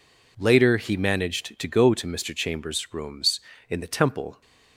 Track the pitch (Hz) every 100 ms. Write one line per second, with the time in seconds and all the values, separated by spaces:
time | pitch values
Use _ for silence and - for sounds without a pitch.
0 | _ _ _ - 104 127 123 113 - 98
1 | 98 98 90 82 - - 82 113 123 110
2 | 90 85 - 80 90 80 78 76 - 80
3 | 73 71 - - - - _ 87 87 -
4 | 143 - 69 - _ _ _